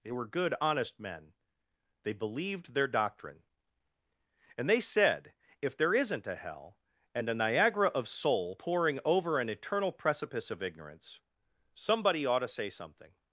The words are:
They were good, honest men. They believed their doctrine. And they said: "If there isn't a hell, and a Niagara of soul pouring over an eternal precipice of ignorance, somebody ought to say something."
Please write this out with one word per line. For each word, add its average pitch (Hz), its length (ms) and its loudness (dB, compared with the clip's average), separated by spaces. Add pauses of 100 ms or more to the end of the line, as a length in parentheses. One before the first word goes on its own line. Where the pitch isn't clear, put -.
They 110 80 -8
were 123 140 -4
good, 170 340 0
honest 147 400 0
men. 85 340 -10 (680)
They 107 100 -4
believed 131 600 -6
their 139 140 2
doctrine. 107 560 -2 (1120)
And 131 120 -2
they 233 120 6
said: 131 520 2 (280)
"If 135 160 -4
there 165 160 2
isn't 208 340 0
a 95 80 -4
hell, 80 420 -12 (360)
and 117 160 0
a 117 40 0
Niagara 175 560 4
of 123 180 -2
soul 95 480 0
pouring 165 520 0
over 165 340 2
an 117 100 0
eternal 190 420 -2
precipice 147 600 -4
of 95 120 -6
ignorance, 80 580 -10 (540)
somebody 190 500 2
ought 127 140 4
to 123 80 -2
say 107 220 -6
something." 80 440 -16 (200)